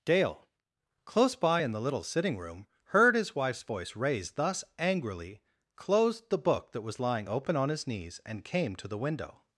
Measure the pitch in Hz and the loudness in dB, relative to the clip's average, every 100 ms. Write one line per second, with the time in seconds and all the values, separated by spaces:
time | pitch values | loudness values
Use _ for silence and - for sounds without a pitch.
0 | - 180 135 - _ _ _ _ _ _ | 4 4 4 -2 _ _ _ _ _ _
1 | - 208 254 - 165 170 139 107 127 127 | -2 4 4 4 2 4 2 0 -2 -2
2 | - 160 185 104 85 85 - _ _ 196 | -2 0 0 -2 -8 -12 -16 _ _ 6
3 | 240 233 202 139 131 117 - 101 87 104 | 6 4 -2 -2 -2 -2 -6 -6 -6 -4
4 | 135 120 87 - 160 185 - - 170 190 | -2 -2 -4 -2 -2 -2 -10 -4 -2 0
5 | 117 90 85 104 _ _ _ - - 202 | -2 -6 -10 -14 _ _ _ -14 2 4
6 | 226 226 _ 185 170 117 - 120 110 104 | 4 0 _ 0 2 0 -2 -8 -8 -2
7 | 123 117 98 120 - 156 135 156 - 107 | -2 -2 -2 -4 0 0 0 -2 -4 -6
8 | 85 - - 107 - 180 143 95 98 107 | -8 -14 -10 -10 -4 -2 -2 -4 -8 -6
9 | 139 147 80 - _ | -4 -4 -8 -14 _